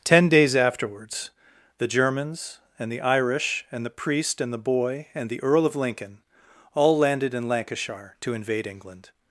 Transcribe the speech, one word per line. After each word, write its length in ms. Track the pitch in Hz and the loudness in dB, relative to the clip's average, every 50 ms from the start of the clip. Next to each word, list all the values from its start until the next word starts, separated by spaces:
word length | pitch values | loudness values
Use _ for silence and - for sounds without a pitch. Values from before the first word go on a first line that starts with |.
| _ | _
Ten 260 | - 165 170 175 170 | 6 6 6 8 8
days 260 | 160 151 151 135 127 | 8 6 6 6 4
afterwards, 720 | 131 123 123 - - - 107 101 101 110 110 - - - - _ _ _ _ _ _ _ _ _ | 4 2 2 0 -2 -6 -6 -6 -12 -14 -14 -12 -12 -12 -14 _ _ _ _ _ _ _ _ _
the 100 | _ 120 | _ -4
Germans, 720 | 117 110 127 131 135 131 139 143 151 160 165 - - - _ _ _ _ - | 0 2 2 2 2 0 -2 -6 -8 -10 -12 -14 -16 -16 _ _ _ _ -10
and 120 | 120 110 | -8 -8
the 100 | 117 123 | -8 -4
Irish, 640 | - 127 131 135 127 123 127 151 - - - - - _ | 0 2 2 2 2 0 0 -2 -2 -4 -6 -6 -8 _
and 140 | - 120 117 | -10 -8 -8
the 60 | 117 | -8
priest, 500 | _ - - 160 147 151 156 - - - | _ -6 -4 -2 -2 0 -2 -4 -4 -4
and 100 | 135 120 | -4 -6
the 60 | 120 | -6
boy, 500 | 113 110 131 127 127 123 123 131 143 151 _ _ | -4 -2 -2 0 0 0 -2 -4 -6 -12 _ _
and 160 | 151 120 110 | -10 -6 -6
the 120 | 120 123 - | -6 -4 0
Earl 220 | 135 143 165 160 | 2 4 4 4
of 100 | 151 143 | 2 -2
Lincoln, 440 | 143 135 123 110 - 101 101 101 _ _ _ _ _ _ _ _ _ _ _ _ | -2 -4 -4 -6 -8 -14 -16 -16 _ _ _ _ _ _ _ _ _ _ _ _
all 240 | 147 143 156 160 | 2 4 4 4
landed 380 | 151 147 139 139 135 135 131 123 | 4 2 2 2 0 -2 -4 -4
in 120 | 120 120 | -4 -2
Lancashire 680 | 117 120 117 110 - 117 - - - 110 98 101 101 _ _ | -2 -2 -2 -2 -6 -8 -8 -8 -8 -10 -14 -16 -20 _ _
to 120 | - 127 120 | -6 -6 -6
invade 320 | 110 104 107 110 110 107 | -6 -4 -4 -4 -4 -4
England. 460 | 101 98 98 95 92 92 92 98 - _ _ _ _ | -6 -12 -14 -18 -20 -20 -20 -20 -20 _ _ _ _